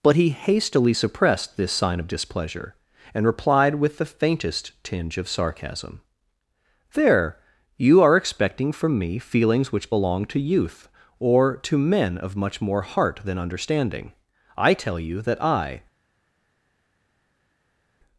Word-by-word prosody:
But 145 0 +7
he 170 0 +5
hastily 145 - +2
suppressed 115 - +1
this - - -1
sign 90 -1 0
of 85 - -7
displeasure - - -7 0.4
and 110 0 -1
replied 140 +4 +3
with 150 0 -1
the 165 - -2
faintest 155 +1 -2
tinge 80 -2 -7
of 90 -1 -5
sarcasm: - - -6 0.9
"There! - - +3 0.4
you - - +7
are - - +8
expecting 105 +8 0
from 155 -2 -1
me 90 +2 -4
feelings 120 +1 +1
which 105 - -4
belong 100 -2 -1
to 140 - -3
youth 155 +7 -2 0.3
or 125 +1 +3
to 150 - -1
men 140 - +1
of 95 +2 -9
much 100 0 -4
more 100 -1 -1
heart 95 - -1
than 95 -2 -5
understanding. 100 - -4 0.4
I - - +4
tell 85 - -6
you 85 +6 -7
that - - -3
I - - -1
115 Hz, 135 wpm, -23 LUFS, 95-145 Hz, 0.9 s, are